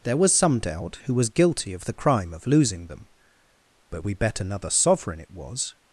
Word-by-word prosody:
There 120 - -1
was 190 0 +5
some 180 -10 +4
doubt 115 - -8
who 130 - -3
was 125 -2 +1
guilty 155 - +1
of 90 0 -12
the - - -6
crime 115 - 0
of 80 +6 -15
losing 120 - +2
them, - - -18 0.8
but - - -10
we 100 -1 -4
bet 110 +1 -3
another 100 0 -8
sovereign 165 - +3
it 80 - -20
was 120 +8 -7
115 Hz, 205 wpm, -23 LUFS, 95-150 Hz, 0.8 s, was